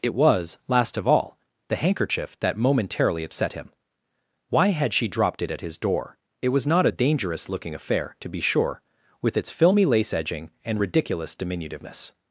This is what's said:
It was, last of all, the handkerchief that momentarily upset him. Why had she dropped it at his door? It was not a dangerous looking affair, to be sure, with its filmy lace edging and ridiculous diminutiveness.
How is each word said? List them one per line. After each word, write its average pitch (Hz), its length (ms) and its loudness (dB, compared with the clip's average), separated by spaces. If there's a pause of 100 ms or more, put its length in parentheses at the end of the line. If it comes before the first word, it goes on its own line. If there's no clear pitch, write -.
It 117 140 -2
was, 104 420 2 (100)
last 123 300 2
of 98 100 0
all, 139 300 2 (300)
the - 80 0
handkerchief 107 640 -2
that 92 180 0
momentarily 110 680 0
upset 82 300 -4
him. 71 160 -10 (800)
Why 160 200 4
had 147 260 -2
she 117 120 0
dropped 101 360 0
it 80 80 -4
at 78 100 -6
his 82 160 -8
door? 92 400 -2 (240)
It 127 80 0
was 127 180 0
not 165 200 4
a 117 40 6
dangerous 104 600 0
looking 87 260 -6
affair, 78 460 -2
to 90 80 -8
be 87 100 -6
sure, 80 420 -2 (380)
with 117 160 0
its 104 140 -2
filmy 196 340 4
lace 113 300 2
edging 82 380 -6 (120)
and 107 180 -2
ridiculous 95 560 0
diminutiveness. 85 800 -6 (180)